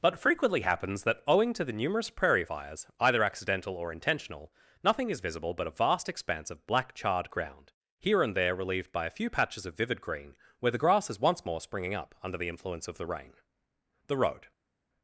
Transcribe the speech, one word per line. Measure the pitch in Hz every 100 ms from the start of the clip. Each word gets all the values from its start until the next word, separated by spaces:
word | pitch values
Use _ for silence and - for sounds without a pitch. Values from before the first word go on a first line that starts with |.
But | -
it | -
frequently | - 339 254 165
happens | 92 87 92 101
that, | - - -
owing | 175 233
to | 226
the | 143
numerous | 107 139 220 220
prairie | - 180 110
fires, | 85 76 71 78 - _
either | 123 120
accidental | 101 - 98 95 92
or | 90 85
intentional, | 82 - 151 - 78 78 _ _ _
nothing | 185 226 247
is | 135
visible | 92 80 85
but | 87 82
a |
vast | - 120 170 -
expanse | - - 80 78
of | 82 -
black | 123 127
charred | - 107 90 85
ground, | - 76 73 - _ _ _
here | 190 208
and | 131 95
there | 90
relieved | 92 92 92 87
by | 85 82
a | -
few | 233
patches | - 120 - 110
of | -
vivid | 117 120
green, | - 76 71 - _ _
where | 120
the | 117
grass | 160 202 -
is | 104
once | 143 180
more | 92 82
springing | - 101 90
up | 101 71 -
under | 95 90
the | 87
influence | 82 95 85 -
of | 85
the | 85
rain. | 82 67 - _ _ _ _ _ _ -
"The | 139
road | 95 65 - _ _ _ _ _